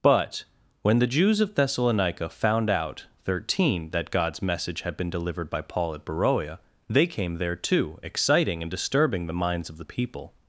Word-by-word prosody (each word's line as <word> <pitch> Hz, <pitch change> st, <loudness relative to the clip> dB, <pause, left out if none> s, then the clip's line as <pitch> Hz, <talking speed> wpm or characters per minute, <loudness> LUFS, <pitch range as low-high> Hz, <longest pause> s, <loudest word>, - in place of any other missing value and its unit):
But, -, -, +4 dB, 0.4 s
when 110 Hz, +3 st, +5 dB
the 120 Hz, -, +5 dB
Jews 185 Hz, -, +4 dB
of 210 Hz, -1 st, +1 dB
Thessalonica 120 Hz, -, +1 dB
found 110 Hz, +2 st, +1 dB
out 85 Hz, -5 st, -2 dB, 0.2 s
thirteen 95 Hz, -, 0 dB
that 85 Hz, -3 st, -2 dB
God's -, -, -1 dB
Message 85 Hz, -3 st, -2 dB
had -, -, -5 dB
been 85 Hz, -1 st, -3 dB
delivered 85 Hz, -2 st, -4 dB
by -, -, -2 dB
Paul 85 Hz, -2 st, -3 dB
at 75 Hz, 0 st, -12 dB
Beroea, 80 Hz, -, 0 dB, 0.3 s
they 145 Hz, +5 st, +6 dB
came 95 Hz, -, -4 dB
there 85 Hz, 0 st, -2 dB
too, -, -, 0 dB
exciting 85 Hz, -1 st, +2 dB
and 85 Hz, -, -6 dB
disturbing 95 Hz, -, +1 dB
the 80 Hz, -, -6 dB
minds 90 Hz, -1 st, -1 dB
of 80 Hz, -, -13 dB
the 85 Hz, -, -12 dB
people. 125 Hz, +9 st, -6 dB
90 Hz, 175 wpm, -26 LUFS, 85-125 Hz, 0.4 s, they